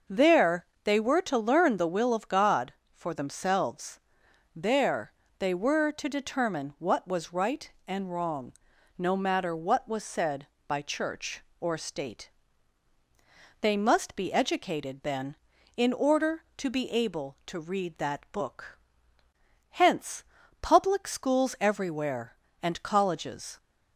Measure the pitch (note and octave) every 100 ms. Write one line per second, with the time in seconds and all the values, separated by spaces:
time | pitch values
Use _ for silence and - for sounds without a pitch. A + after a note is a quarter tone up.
0 | _ G3 D#4 D#4+ F3 F3 _ _ - G#3+
1 | A3 D#4+ F#4 B3+ G#3+ D4 E4+ G3 E3+ F#3+
2 | B3 A3+ - F#3+ G#3 D3+ C3 _ _ _
3 | F3+ D3+ C#3 - F#3+ F#3+ C3+ C#3 - -
4 | _ _ _ _ _ E3 F#3 C#4 A3 C3
5 | G#2 _ _ _ F#3+ F3+ A#3 D#4 D4+ D4
6 | D4 C#4+ C4 - A#3 E3 C#3 - E3+ C#4
7 | - F3+ D#3 F3+ G#3 D4 - _ - F#3+
8 | F#3+ F3 E3+ D3 B2 _ _ _ _ -
9 | F3 F#3+ F#3+ F#3+ F3+ E3 E3 - - A3
10 | - - E3 C#3 - _ _ D3 - -
11 | E3+ - - - _ _ E3+ D#3+ - -
12 | C3+ G2+ - _ _ _ _ _ _ _
13 | _ _ _ - - _ A3 G#3 G#3+ -
14 | - - F#3 F#3+ C4+ D#4+ - D3+ C3+ C3+
15 | D3+ C3+ C3+ D3 _ _ _ - A#3+ -
16 | C#4 D4+ D#4 D#4+ _ - C4+ C4 B3 A3+
17 | A#3 E3+ C#3 - - F#3 D#3+ G3 F3 D#3+
18 | D3 C#3+ - G3+ C3 - - - _ _
19 | _ _ _ _ _ _ _ - F4 G#3+
20 | - - _ _ _ _ - F4 G4 G4
21 | - - C4+ C4 C4 - G3+ G#3 F#3 D3+
22 | D3+ B2+ A#2 _ _ _ E3+ E3+ - G#3
23 | G3+ D#3+ C3+ G2 - - _ _ _